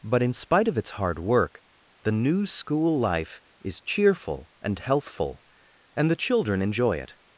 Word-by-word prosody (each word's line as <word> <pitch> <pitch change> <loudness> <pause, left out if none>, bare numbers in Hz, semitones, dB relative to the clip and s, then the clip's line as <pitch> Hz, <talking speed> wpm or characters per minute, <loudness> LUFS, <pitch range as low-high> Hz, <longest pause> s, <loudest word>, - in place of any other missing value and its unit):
But 125 +3 +2
in 125 0 +1
spite 175 - +3
of 225 - 0
its - - -1
hard 90 -5 -3
work, 115 +9 +1 0.4
the 110 - +1
new 140 - +1
school 160 -4 +2
life 85 -9 -2 0.2
is 95 -2 -6
cheerful 200 -3 +1
and 100 -2 -3
healthful, 135 - -2 0.5
and 150 +2 +2
the 165 - 0
children 220 - +2
enjoy 105 +5 +1
it. - - -11
125 Hz, 165 wpm, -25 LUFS, 100-165 Hz, 0.5 s, spite